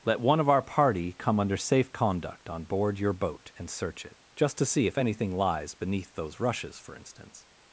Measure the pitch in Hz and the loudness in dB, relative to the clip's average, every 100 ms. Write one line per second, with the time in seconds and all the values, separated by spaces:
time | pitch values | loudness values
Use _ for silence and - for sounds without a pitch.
0 | 120 110 120 156 143 139 - - 143 95 | 0 2 4 4 6 4 4 4 4 4
1 | 87 - - 107 101 98 - 135 123 - | -4 -2 2 2 2 0 2 2 2 0
2 | 110 90 78 - - 82 80 98 104 98 | 0 0 -4 -12 -12 -10 -4 0 0 0
3 | 101 92 92 73 - - 87 - 90 - | -2 0 -4 -6 -18 -16 -12 -6 -8 -8
4 | - - _ - 147 - 139 156 101 - | -16 -18 _ -2 0 0 0 2 2 2
5 | 123 104 101 92 95 80 76 - 95 98 | -2 0 -2 0 0 0 -6 -6 -4 -4
6 | 90 - 80 - 120 110 76 - - 69 | -4 -8 -8 -2 -4 -2 -10 -14 -18 -18
7 | - - - - - _ - | -18 -20 -20 -20 -20 _ -20